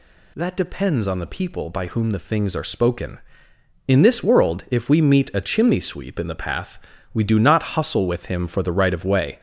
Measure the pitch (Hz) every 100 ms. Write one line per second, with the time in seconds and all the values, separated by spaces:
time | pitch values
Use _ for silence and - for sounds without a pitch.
0 | _ _ _ - 180 180 175 - 196 139
1 | 98 92 85 - 180 90 80 90 90 120
2 | 113 98 - 107 101 76 - - 120 120
3 | 65 - - - _ _ _ _ - 131
4 | 202 - 180 233 92 87 - 120 - 160
5 | 151 139 135 101 - - 240 104 - 73
6 | 65 - 82 80 78 71 92 - - -
7 | _ 113 104 110 120 160 - - - 113
8 | 92 87 - 90 87 - 90 87 95 87
9 | 95 98 73 -